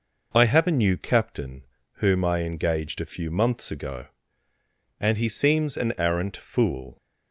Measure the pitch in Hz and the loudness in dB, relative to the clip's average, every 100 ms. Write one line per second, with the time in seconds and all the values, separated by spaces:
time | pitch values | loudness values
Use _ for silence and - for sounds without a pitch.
0 | _ _ _ 117 120 143 170 147 101 90 | _ _ _ 2 4 4 2 2 2 2
1 | - 120 - - 67 65 - _ _ - | 2 0 0 -8 -10 -12 -18 _ _ -2
2 | 101 92 90 87 85 82 85 80 76 - | 0 2 2 0 -2 -2 -2 -2 -4 -6
3 | 80 - 80 87 120 120 - 71 71 65 | -8 -6 -4 0 0 0 -6 -8 -6 -8
4 | - _ _ _ _ _ _ _ _ _ | -12 _ _ _ _ _ _ _ _ _
5 | 107 107 113 - 143 156 151 - 113 - | -2 0 -2 0 2 2 -2 -2 -4 0
6 | 85 87 98 - - - 104 65 65 - | 0 0 -2 -6 -6 0 0 -2 -10 -18
7 | _ _ _ | _ _ _